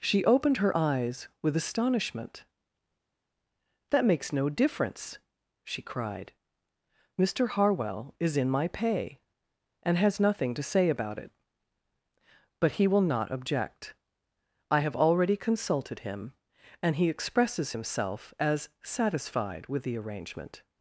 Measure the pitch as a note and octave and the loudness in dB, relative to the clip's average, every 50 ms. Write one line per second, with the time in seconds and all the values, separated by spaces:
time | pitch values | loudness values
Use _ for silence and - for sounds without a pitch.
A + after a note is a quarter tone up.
0 | - - - G3+ - - A#3+ C4+ - D4 C4+ - G3+ G3 - E3 D#3+ D3+ C#3 C3 | -2 2 0 4 6 6 4 4 4 2 2 4 2 2 2 2 2 2 2 0
1 | A#2+ A#2+ B2+ - - - _ _ - D#3 C#3+ E3 - - - A3+ A#3 B3+ B3+ A3+ | 0 -2 -4 -6 -12 -18 _ _ -2 0 0 0 -4 -2 -2 0 0 0 0 0
2 | - - - A2+ A2+ - - - - _ _ _ _ _ _ _ _ _ _ _ | -2 -4 -6 -8 -10 -10 -14 -20 -20 _ _ _ _ _ _ _ _ _ _ _
3 | _ _ _ _ _ _ _ _ _ _ _ _ _ _ _ _ _ _ - C4+ | _ _ _ _ _ _ _ _ _ _ _ _ _ _ _ _ _ _ 0 2
4 | B3+ A3 F3 D3 - - - C#3 C#3 D3 D3 - B3+ D4+ - - C3 F#2+ - - | 4 4 2 2 0 -4 -2 0 0 0 2 2 0 0 2 -2 -4 -4 -4 -10
5 | - - - - _ _ _ _ _ _ _ _ _ - - - - - - C3 | -14 -14 -16 -18 _ _ _ _ _ _ _ _ _ -12 -12 -10 -10 -8 -6 -6
6 | A#2 G#2+ G2+ F#2 F#2+ - _ _ _ _ _ _ _ _ _ _ _ _ _ _ | -4 -4 -6 -8 -10 -14 _ _ _ _ _ _ _ _ _ _ _ _ _ _
7 | _ _ _ - F#3 F#3 - - B3+ G#3+ - G3+ G3+ G#3 G3+ D3 A2+ G#2 G2 G2+ | _ _ _ 0 0 0 2 -2 -2 0 2 2 4 4 2 0 -2 -4 -4 -8
8 | B2+ C#3+ _ _ E3+ E3 C#3+ C#3+ B2+ C3 C3 C3+ D#3 - - - A3+ A3+ A3 D3 | -10 -12 _ _ -2 0 2 2 2 2 2 0 0 -2 -4 -2 -2 -2 0 -2
9 | G2 - - _ _ _ _ _ _ _ _ _ _ _ _ _ _ - E3+ F3 | -4 -6 -10 _ _ _ _ _ _ _ _ _ _ _ _ _ _ 0 2 4
10 | G3+ G#3 G3 - G3+ G3+ G#3 - C3+ B2 A#2+ - C#3 - - G3 F3+ E3+ C#3+ A2+ | 4 2 4 4 2 2 2 2 -2 -2 -2 -4 -6 0 2 2 4 4 2 0
11 | A2 G#2 G#2+ - - - _ _ _ _ _ _ _ _ _ _ _ _ _ _ | -2 -4 -6 -10 -12 -14 _ _ _ _ _ _ _ _ _ _ _ _ _ _
12 | _ _ _ _ _ _ _ _ _ _ _ _ - D3+ - - G3 G3 F#3+ G3+ | _ _ _ _ _ _ _ _ _ _ _ _ 0 0 4 4 4 4 6 4
13 | F#3+ E3+ C3 A2+ G#2+ - - B2+ B2+ - D3 B2+ G#2 - _ _ - - - _ | 4 4 2 0 0 -2 -4 -6 -4 -2 0 0 -2 -2 _ _ -18 -18 -18 _
14 | _ _ _ _ _ _ _ _ _ _ _ _ _ _ - D3 C#3+ D3+ C3 B2+ | _ _ _ _ _ _ _ _ _ _ _ _ _ _ 2 2 2 0 2 4
15 | D#3 D#3+ E3+ F3 F3+ F3 G#3 G3 - A3+ A3+ G#3 - - E3+ C#3 B2 - A#2 - | 4 4 6 4 4 2 0 0 0 -2 -2 -2 0 -2 -2 -2 -2 -6 -12 -8
16 | - G#2+ G2 G2+ G2 B2+ - _ _ _ _ _ - - - _ - E3+ D3+ C#3+ | -6 -8 -6 -6 -8 -12 -14 _ _ _ _ _ -20 -20 -12 _ -2 0 2 2
17 | F3+ E3 D#3 - - - _ A#3+ A#3+ A3+ - - D3 - - A2+ A2 - - - | 2 0 0 -2 -8 -2 _ 2 2 2 0 -4 -4 -4 -4 -8 -8 -6 -4 -2
18 | G#2+ F#2+ F#2+ - - - - - D3+ D3+ D3+ D3 - - _ _ - - - - | -2 -2 -4 -8 -12 -18 -6 -2 0 0 0 0 -4 -10 _ _ -14 -10 -2 0
19 | A#3 G#3+ F3 C#3 - - - B2 G#2+ G2 F2 E2 - - C3+ C#3 A#2+ C3 A#2 A2+ | 0 0 0 -2 -6 -4 -4 -4 -4 -2 -6 -10 -8 -4 -6 -4 -2 -4 -4 -4
20 | G#2+ A2 G#2 G2 F2 - - - D2 - - - _ _ _ _ | -6 -6 -8 -8 -10 -10 -10 -12 -12 -12 -16 -20 _ _ _ _